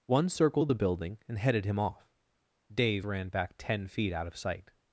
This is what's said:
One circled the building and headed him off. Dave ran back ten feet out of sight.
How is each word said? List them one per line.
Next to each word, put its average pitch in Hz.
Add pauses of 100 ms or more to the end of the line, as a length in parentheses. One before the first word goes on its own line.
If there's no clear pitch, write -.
One 147
circled 160
the 131
building 90
and 117
headed 110
him 104
off. - (640)
Dave 104
ran 98
back 92
ten 101
feet 101
out 82
of 85
sight. - (200)